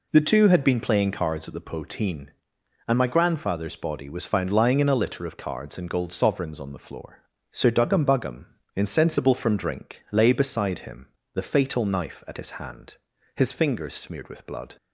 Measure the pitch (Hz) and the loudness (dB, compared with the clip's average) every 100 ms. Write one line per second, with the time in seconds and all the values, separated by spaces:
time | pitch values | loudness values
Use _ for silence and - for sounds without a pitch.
0 | _ 151 151 214 208 175 135 123 - 107 | _ 4 6 6 6 6 4 0 0 2
1 | 98 - 82 80 - 78 - 80 78 - | 2 0 -2 -2 -6 -10 -8 -8 -8 -4
2 | 104 78 69 _ _ _ _ _ - 120 | -4 -4 -12 _ _ _ _ _ -2 0
3 | 127 165 175 160 104 85 80 - 80 76 | 2 2 2 0 -2 -2 -4 -6 -6 -6
4 | 69 82 - 98 92 104 120 139 143 131 | -8 -8 -2 0 2 2 2 2 2 0
5 | 87 - 87 - - 64 73 - 90 90 | -2 -4 -8 -8 -8 -8 -8 -8 -4 -4
6 | 87 - 113 95 80 76 71 67 - 65 | -4 0 0 0 -8 -8 -10 -12 -14 -14
7 | - - _ _ _ - 123 113 175 180 | -14 -20 _ _ _ 0 2 4 2 2
8 | 143 131 73 62 - _ _ - 104 - | 2 0 -2 -12 -18 _ _ -2 2 4
9 | 165 147 131 123 117 101 85 69 - - | 4 4 2 2 0 0 -2 -6 -14 -20
10 | _ 104 117 123 - - 101 90 - 60 | _ 4 4 4 2 2 0 -4 -10 -14
11 | 67 _ _ - - 143 135 127 104 95 | -18 _ _ -8 0 0 2 0 0 -2
12 | 82 - - - - - 69 58 - - | -4 -10 -12 -8 -8 -8 -12 -12 -20 -20
13 | _ _ _ - 135 - 156 107 76 - | _ _ _ 0 0 2 -2 -2 -4 -6
14 | - 80 65 - - 65 65 - _ | -8 -12 -12 -16 -10 -10 -12 -18 _